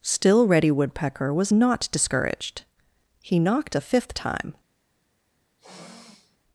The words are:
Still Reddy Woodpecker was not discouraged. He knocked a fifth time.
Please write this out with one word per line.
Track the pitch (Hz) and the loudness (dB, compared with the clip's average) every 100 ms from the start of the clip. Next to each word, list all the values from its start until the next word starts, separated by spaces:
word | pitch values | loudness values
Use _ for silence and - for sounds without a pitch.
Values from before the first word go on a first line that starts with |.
Still | - - 196 214 233 | -6 0 4 4 4
Reddy | 165 156 | 4 4
Woodpecker | 143 139 - 143 - 135 | 2 -2 -2 -8 -4 -4
was | 151 202 | -2 2
not | 214 247 240 - | 2 2 0 -4
discouraged. | 156 - 131 - - - - _ _ _ _ _ _ | -4 -2 -2 -4 -6 -10 -14 _ _ _ _ _ _
He | - 175 | -2 0
knocked | 170 254 - | 2 0 -2
a | - | -6
fifth | - 247 - | 0 -2 -2
time. | - - - - - _ _ _ _ _ _ _ _ _ _ - - - - - _ _ _ _ | -10 -8 -8 -10 -16 _ _ _ _ _ _ _ _ _ _ -20 -20 -20 -20 -20 _ _ _ _